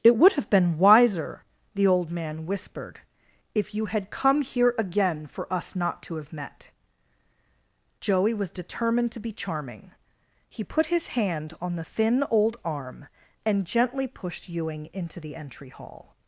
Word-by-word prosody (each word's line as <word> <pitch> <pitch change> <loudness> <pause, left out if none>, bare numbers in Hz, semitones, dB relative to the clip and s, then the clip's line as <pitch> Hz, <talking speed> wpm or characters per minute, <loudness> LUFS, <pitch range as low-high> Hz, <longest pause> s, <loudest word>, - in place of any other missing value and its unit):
"It 230 0 +8
would 375 - +9
have 285 - -3
been 175 -5 +4
wiser," 205 -2 +6 0.3
the 200 0 +3
old 180 -3 +2
man 160 -2 -5
whispered, 195 +3 -7 0.5
"if 210 -1 -1
you 220 +1 0
had 205 -1 -3
come 270 +5 +3
here 245 -3 +2
again 185 -7 0
for 145 - -8
us 180 +1 -3
not 175 -1 -2
to 165 - -5
have 155 0 -9
met." 145 -2 -10 1.3
Joey 200 +2 +2
was 200 -4 -3
determined 230 +6 -1
to 235 - -7
be 225 +1 -5
charming. 150 - -7 0.6
He 220 - -6
put 315 - 0
his 345 0 0
hand 165 -9 -2
on 180 0 -3
the 165 - -4
thin 225 +9 +1
old 225 +1 +3
arm 145 -3 -6 0.4
and 200 -3 +1
gently 245 +7 +1
pushed 185 -9 -8
Ewing 160 -3 -5
into 175 -2 -6
the 155 -2 -10
entry 140 -3 -11
hall. - - -16
195 Hz, 160 wpm, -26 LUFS, 165-230 Hz, 1.3 s, would